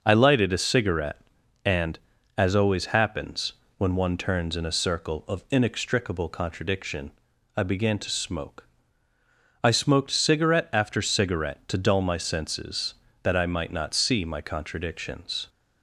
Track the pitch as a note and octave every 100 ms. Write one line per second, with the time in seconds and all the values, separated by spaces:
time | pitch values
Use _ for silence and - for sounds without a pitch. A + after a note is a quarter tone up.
0 | G#2+ G#2+ C3+ C#3 F#2+ F2+ - C3 G2+ E2
1 | D2 - _ _ _ _ G2+ F2+ E2 D#2+
2 | _ _ _ - F#2 G#2 G2+ F#2 - A2+
3 | A2 - C#2+ - - - _ _ F#2+ F#2
4 | F2+ F2+ - F#2 E2 E2+ E2 D#2+ F#2 E2+
5 | - D#2 - F#2+ _ C3+ A#2+ - - A#2+
6 | - F2+ E2 - E2+ - E2 F#2+ - D#2
7 | C#2+ _ _ _ _ - G2 F#2+ A2 G#2
8 | - - - E2+ C#2 - _ _ _ _
9 | _ _ _ _ _ _ A#2+ A2+ - C#3
10 | C3+ - - D#3 D#3+ E3 E3 G#2+ G#2+ A2
11 | - - F#2 E2+ D2+ C#2+ - F#2+ G2 G2
12 | F#2 E2+ - E2+ D2+ - - - - -
13 | _ _ G2+ F2+ F2 E2+ E2 F2 D2+ -
14 | - A#2+ E2 D2+ - D#2+ - E2+ E2 D#2+
15 | - C#2+ - - - _ _ _